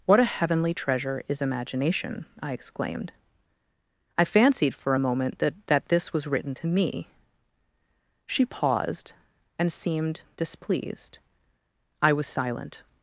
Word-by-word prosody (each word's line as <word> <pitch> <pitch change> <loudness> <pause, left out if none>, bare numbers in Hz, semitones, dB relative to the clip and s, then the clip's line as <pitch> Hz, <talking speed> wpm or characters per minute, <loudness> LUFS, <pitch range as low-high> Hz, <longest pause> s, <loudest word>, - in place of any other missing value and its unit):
"What 200 +3 +8
a 250 - +7
heavenly 170 -6 +1
treasure 135 -3 -1
is 145 0 -2
imagination:" 135 +5 -2 0.2
I - - -4
exclaimed; - - -6 1.0
"I 175 - +7
fancied 210 - +5
for 135 0 0
a 135 0 +2
moment 130 +1 -1
that 150 - +1
that 145 -2 +3
this 170 0 +1
was 155 -2 -1
written 140 -1 -2
to 165 +5 -7
me." 185 +3 0 1.2
She 260 - +3
paused, - - -1 0.4
and 170 -1 +2
seemed 160 -1 -3
displeased. 165 - -5 0.8
I 155 - +8
was 150 -1 +1
silent. 125 -3 -4
155 Hz, 130 wpm, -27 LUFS, 135-170 Hz, 1.2 s, What